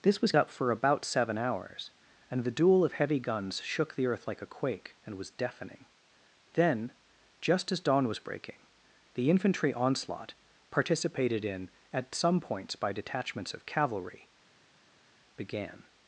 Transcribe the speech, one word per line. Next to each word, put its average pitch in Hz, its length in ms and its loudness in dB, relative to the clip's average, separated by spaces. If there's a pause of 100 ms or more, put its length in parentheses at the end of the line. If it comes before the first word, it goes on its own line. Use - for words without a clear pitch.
This 202 180 4
was - 140 2
up 143 140 6
for 127 220 0
about 135 340 2
seven 113 320 2
hours, 107 540 -4 (400)
and 127 120 -2
the 120 80 -2
duel 185 320 6
of 151 100 0
heavy 147 260 0
guns 107 420 -4
shook - 340 -4
the 127 120 0
earth 117 200 -4
like 104 140 -8
a 92 60 -10
quake - 580 -6
and 110 100 -8
was 95 140 -10
deafening. - 560 -8 (680)
Then, 131 400 2 (480)
just 185 300 2
as 180 80 -2
dawn 139 280 4
was 107 120 -2
breaking, - 380 -10 (560)
the 123 160 2
infantry 175 440 2
onslaught, 120 600 -2 (380)
participated 131 720 0
in 95 240 -6 (240)
at 131 220 -6
some 180 240 2
points - 360 -6
by 104 160 -2
detachments 107 600 -6
of - 120 -16
cavalry, 110 600 -2 (1080)
began. 98 460 -8 (240)